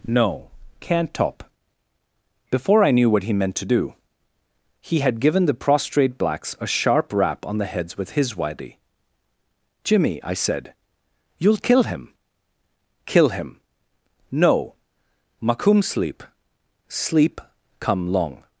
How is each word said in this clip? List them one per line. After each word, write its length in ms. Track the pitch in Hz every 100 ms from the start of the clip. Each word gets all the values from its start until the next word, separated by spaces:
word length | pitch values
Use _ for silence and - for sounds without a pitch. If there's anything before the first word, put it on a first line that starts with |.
No, 460 | - 120 107 71 - - - _
can't 340 | - 170 170
'top." 300 | - 82 - - _ _ _ _ _ _ _ _ _ _
Before 340 | 127 - 214
I 80 | 175
knew 180 | 123 120
what 140 | 104
he 100 | 98
meant 220 | 101 95 -
to 80 |
do 300 | 98 120 73 - _ _ _ _ _ _ _ _
he 180 | - 165
had 200 | 135 113
given 260 | 139 180
the 80 | 170
prostrate 640 | 131 - 143 - 147 135 127
blacks 380 | 85 76 - -
a 60 |
sharp 480 | 110 - 127 127 -
rap 320 | 101 90 73
on 140 | - 107
the 60 |
heads 320 | 101 92 82 -
with 140 | 95
his 240 | - 131
waddy. 440 | 98 76 76 64 - _ _ _ _ _ _ _ _ _ _
"Jimmy!" 380 | - 214 139 82
I 100 | -
said; 400 | 92 - 73 - _ _ _ _ _ _ _
"you'll 200 | 180 214
kill 260 | - 170
him!" 300 | 127 80 60 _ _ _ _ _ _ _ _ _
"Kill 240 | - 175 143
him! 320 | 98 73 - _ _ _ _ _ _ _
No, 440 | 139 170 92 62 _ _ _ _ _ _ _
makum 440 | 113 120 202 208
sleep, 400 | 185 117 82 - - _ _ _ _ _ _
sleep. 520 | - - 160 160 - - _ _ _
Come 320 | - 92 87
'long." 320 | 92 78 64 _ _